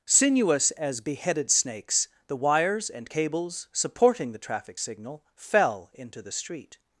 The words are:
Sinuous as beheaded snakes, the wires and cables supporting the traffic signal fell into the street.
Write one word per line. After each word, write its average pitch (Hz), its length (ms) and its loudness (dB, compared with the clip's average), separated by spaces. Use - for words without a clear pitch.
Sinuous 240 640 4
as 139 300 -6
beheaded 147 500 -4
snakes, - 560 0
the 143 80 -4
wires 160 540 2
and 120 220 -12
cables 160 640 -4
supporting 165 600 2
the 107 60 -14
traffic 107 420 -8
signal 120 460 -12
fell 117 600 0
into 120 280 -14
the - 100 -12
street. - 460 -12